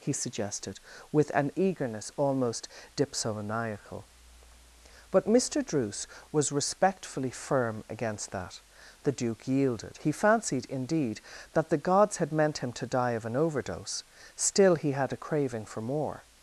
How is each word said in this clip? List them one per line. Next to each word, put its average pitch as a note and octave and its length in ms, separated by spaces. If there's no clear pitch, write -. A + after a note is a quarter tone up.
he D3 100
suggested, G#2 640
with D3+ 220
an C#3+ 220
eagerness C#3 600
almost C3+ 500
dipsomaniacal. G#2+ 1080
But F#3+ 160
Mister B3 360
Druce A#2+ 440
was D3 220
respectfully C#3+ 760
firm A#2 580
against A2 420
that. F#2 300
The C#3+ 80
Duke A#2 360
yielded. C3 520
He D3+ 120
fancied, G#3 540
indeed, C3 540
that D#3 180
the D#3+ 80
gods F#3+ 400
had D3+ 120
meant D#3 280
him B2 140
to - 140
die B2 260
of A2 120
an A#2 100
overdose. B2+ 680
Still, F#3+ 400
he D3 180
had C3 200
a A#2+ 40
craving B2 480
for - 160
more. A#2+ 480